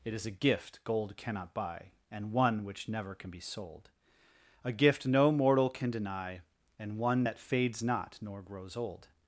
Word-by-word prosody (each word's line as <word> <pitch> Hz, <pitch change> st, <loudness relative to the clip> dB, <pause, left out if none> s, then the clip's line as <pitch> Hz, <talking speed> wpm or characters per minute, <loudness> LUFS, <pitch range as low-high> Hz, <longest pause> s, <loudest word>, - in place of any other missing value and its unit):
It 115 Hz, -, -6 dB
is 110 Hz, 0 st, -6 dB
a 110 Hz, -, -5 dB
gift 125 Hz, +8 st, 0 dB
gold 110 Hz, -3 st, -2 dB
cannot 95 Hz, -7 st, -7 dB
buy, -, -, -6 dB, 0.2 s
And 105 Hz, 0 st, -8 dB
one 120 Hz, -3 st, +3 dB
which 100 Hz, +2 st, -9 dB
never 110 Hz, -3 st, -5 dB
can 95 Hz, 0 st, -13 dB
be 90 Hz, 0 st, -13 dB
sold; 85 Hz, -, -11 dB, 0.7 s
A 125 Hz, -, -2 dB
gift 140 Hz, +5 st, +5 dB
no 135 Hz, +3 st, +7 dB
mortal 135 Hz, -2 st, +5 dB
can 130 Hz, -1 st, -3 dB
deny, 95 Hz, -4 st, -6 dB, 0.4 s
And 105 Hz, 0 st, -8 dB
one 125 Hz, +2 st, +2 dB
that 115 Hz, -2 st, -1 dB
fades 125 Hz, -3 st, 0 dB
not, 120 Hz, 0 st, -2 dB
nor 100 Hz, -2 st, -10 dB
grows 95 Hz, +1 st, -13 dB
old. 120 Hz, -1 st, -7 dB
110 Hz, 180 wpm, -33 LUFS, 100-125 Hz, 0.7 s, no